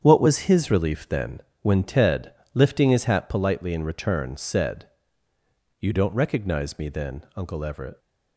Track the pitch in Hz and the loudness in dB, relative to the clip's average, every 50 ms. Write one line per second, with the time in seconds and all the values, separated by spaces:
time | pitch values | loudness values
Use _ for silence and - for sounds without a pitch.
0 | - 147 160 - - 151 143 - - - 190 175 147 - 110 90 82 78 76 - | 8 6 6 6 6 2 2 2 2 2 2 2 4 2 0 0 2 0 -4 -4
1 | - _ 78 69 58 60 65 - _ _ _ _ _ 107 98 95 92 - - 135 | -6 _ -4 -4 -4 -6 -10 -14 _ _ _ _ _ 2 4 4 2 2 2 4
2 | 117 90 71 64 - - _ _ _ _ _ 123 139 139 - - 143 131 127 120 | 4 4 2 0 -6 -12 _ _ _ _ _ 2 2 2 4 2 4 4 4 2
3 | - - 104 92 - - - 101 95 98 95 - 87 90 85 80 78 80 82 - | 2 0 0 0 0 -2 -4 -2 0 0 -2 -2 -4 -6 -4 -4 -4 -6 -8 -4
4 | - 107 92 76 67 64 69 - - - - 101 82 58 50 - - _ _ _ | -4 -2 -2 -2 -4 -6 -10 -10 -8 -4 -2 -2 -2 -2 -6 -10 -18 _ _ _
5 | _ _ _ _ _ _ _ _ _ _ _ _ _ _ _ _ - 95 80 92 | _ _ _ _ _ _ _ _ _ _ _ _ _ _ _ _ -4 -2 0 0
6 | 98 87 87 117 147 - - 123 101 95 82 73 71 73 - - 76 76 71 78 | -2 0 0 -2 -2 -2 -2 -4 -2 -2 -4 -4 -4 -6 -8 -8 -10 -8 -6 -6
7 | 73 69 64 69 - _ _ - 92 - 85 78 73 76 73 - 67 - - _ | -8 -8 -8 -12 -16 _ _ -10 -10 -8 -8 -8 -8 -8 -8 -10 -12 -14 -14 _
8 | _ _ _ _ _ _ _ | _ _ _ _ _ _ _